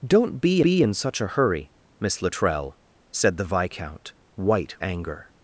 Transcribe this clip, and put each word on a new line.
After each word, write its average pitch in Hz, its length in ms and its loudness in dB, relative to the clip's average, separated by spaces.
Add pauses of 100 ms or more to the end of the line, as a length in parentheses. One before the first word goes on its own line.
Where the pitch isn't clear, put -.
Don't 202 340 2
be 180 220 4
be 175 220 4
in 107 120 4
such - 260 -4
a 107 80 -2
hurry. 92 440 0 (280)
Miss - 220 -4
Luttrell," 78 560 -2 (340)
said 92 260 0
the 98 60 -4
Viscount, 90 680 -6 (220)
white 95 460 0
anger. 85 480 -8 (140)